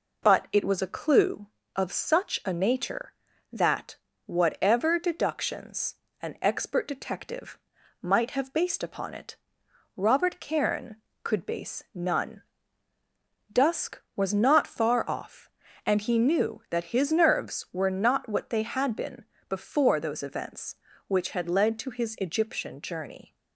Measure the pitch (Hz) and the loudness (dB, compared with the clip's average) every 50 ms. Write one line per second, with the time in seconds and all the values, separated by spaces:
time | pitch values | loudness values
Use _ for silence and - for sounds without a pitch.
0 | _ _ _ _ - 214 196 - - - - 202 - 196 196 180 196 - - - | _ _ _ _ 6 6 6 6 4 2 2 2 2 2 0 0 -2 -6 -6 -6
1 | - - 294 226 175 - - - 208 _ _ _ _ _ _ - 190 180 - - | 2 4 6 6 6 4 -2 -6 -12 _ _ _ _ _ _ -4 -4 -2 -4 -8
2 | - - 311 349 403 - - - _ 202 175 170 185 220 262 262 - - - - | 0 2 2 2 2 0 -8 -6 _ -4 -2 0 0 0 0 -2 -4 -8 -8 -10
3 | - - _ _ _ _ _ _ _ _ - 214 180 160 143 123 - - - _ | -10 -12 _ _ _ _ _ _ _ _ -2 2 2 2 2 0 -6 -16 -20 _
4 | _ _ _ _ _ - 175 175 175 160 - _ - 196 226 240 277 320 339 330 | _ _ _ _ _ -4 2 2 2 2 2 _ 4 4 4 4 2 0 0 0
5 | 330 349 330 - - 175 - - - - - - - - - - - - - _ | 0 -4 -2 0 -2 -2 -2 -4 -6 -6 -6 -8 -10 -12 -8 -8 -8 -8 -8 _
6 | _ _ _ _ - 110 - - - 196 220 - - - - 277 - - 277 269 | _ _ _ _ -8 -8 -6 0 0 0 0 0 -8 -2 -2 -2 -2 -2 -8 -10
7 | - - 202 - - - - - - - - _ _ _ _ _ _ _ _ _ | -6 -8 -6 -8 -6 -10 -10 -10 -10 -14 -18 _ _ _ _ _ _ _ _ _
8 | - 175 190 226 240 247 - 277 262 269 _ 311 349 349 - - - - - - | -2 2 2 2 2 0 -2 -4 -4 -2 _ 0 0 0 -2 -6 -6 -8 -6 -8
9 | 120 80 - - - - - _ _ _ _ _ _ _ _ _ _ _ _ - | -8 -8 -8 -12 -14 -16 -20 _ _ _ _ _ _ _ _ _ _ _ _ -2
10 | 185 214 247 277 349 359 349 _ - - 311 311 247 - 98 - - - 214 _ | 2 2 2 4 2 -2 -2 _ -8 -4 -2 0 0 0 -2 -4 -6 -12 -16 _
11 | _ _ _ _ _ - 220 180 170 - - - 165 - - - - _ _ 180 | _ _ _ _ _ -2 -2 -2 -2 -4 -6 -6 -6 -10 -12 -14 -16 _ _ -4
12 | 175 180 175 143 92 67 - - _ _ _ _ _ _ _ _ _ _ _ _ | -2 0 0 0 -2 -4 -10 -18 _ _ _ _ _ _ _ _ _ _ _ _
13 | _ _ _ _ _ _ _ _ _ _ 208 247 262 330 339 - - - - - | _ _ _ _ _ _ _ _ _ _ 4 4 4 4 4 0 -8 -10 -12 -16
14 | _ _ _ - 196 175 202 202 220 262 302 311 - - - - 226 226 240 240 | _ _ _ -2 -2 0 2 2 4 6 4 4 4 0 -2 0 2 2 2 2
15 | - - 143 120 - - - - - _ _ _ _ - - - _ 208 214 208 | 0 -2 -4 -4 -6 -14 -18 -20 -20 _ _ _ _ -20 -20 -6 _ 0 2 2
16 | 208 - 233 226 233 262 339 320 190 - - - _ _ - 170 175 - - 247 | 2 2 2 4 4 4 4 2 2 0 -2 -10 _ _ -4 -4 -2 0 0 0
17 | 285 277 311 330 349 254 151 127 117 104 - - - _ - 180 190 190 185 190 | 2 2 4 4 4 4 4 2 -2 -6 -10 -10 -12 _ -4 -2 0 0 0 2
18 | 202 233 269 269 - - 208 185 - _ 233 214 220 220 - 254 277 269 214 - | 2 2 0 0 -2 -2 -2 -2 -2 _ -2 -2 -2 -2 -2 -2 -2 -2 -2 -4
19 | - - - - - _ _ _ _ _ 196 180 - - - 294 277 240 170 151 | -6 -8 -10 -14 -18 _ _ _ _ _ -6 -6 -6 -4 0 4 4 4 4 2
20 | 175 156 147 - 139 139 - 147 - - - - - - - _ _ _ - - | 0 -4 -6 -6 -8 -6 -6 -6 -8 -8 -12 -12 -14 -14 -14 _ _ _ -20 -20
21 | _ _ 196 185 180 - - 185 170 170 175 190 208 226 226 220 - 262 - - | _ _ -2 -2 -2 -2 -6 -4 -4 0 0 2 2 2 0 -2 -8 -8 -4 -4
22 | 233 220 - - 196 165 - - 220 220 - - - 135 131 143 - - 175 165 | -4 -4 -2 -6 -6 -2 0 -2 -2 -2 -4 -10 -8 -8 -10 -10 -8 -8 -6 -6
23 | 147 - - - - _ _ _ _ _ _ | -8 -10 -12 -16 -18 _ _ _ _ _ _